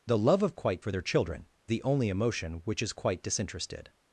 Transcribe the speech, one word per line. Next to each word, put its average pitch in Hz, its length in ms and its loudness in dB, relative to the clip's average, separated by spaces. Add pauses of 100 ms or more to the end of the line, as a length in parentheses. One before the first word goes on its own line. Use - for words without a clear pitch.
The 117 100 4
love 143 240 6
of 202 140 0
quite - 320 -2
for 107 120 -4
their 92 120 -2
children - 480 0 (180)
the 113 160 0
only 127 280 2
emotion 92 520 -2
which 110 180 -2
is 104 120 -4
quite - 320 -2
disinterested. - 640 -6 (220)